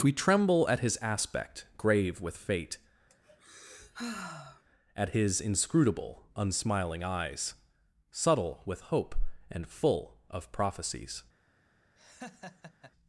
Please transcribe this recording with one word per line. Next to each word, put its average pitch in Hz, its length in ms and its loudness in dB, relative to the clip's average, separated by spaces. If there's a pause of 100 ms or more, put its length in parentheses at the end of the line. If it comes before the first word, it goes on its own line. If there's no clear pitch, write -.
We 139 80 6
tremble 185 560 4
at 120 120 2
his 120 180 0
aspect - 680 -4 (100)
grave 101 440 2
with 85 140 -6
fate, - 440 -4 (2250)
At 101 160 -2
his 104 320 2
inscrutable, 104 920 0
unsmiling 95 680 -2
eyes, 87 520 -6 (560)
Subtle 95 560 0
with 92 140 -6
hope - 340 -4 (340)
and 85 180 -8
full - 640 -2
of - 220 -8
prophecies. - 720 -4 (1900)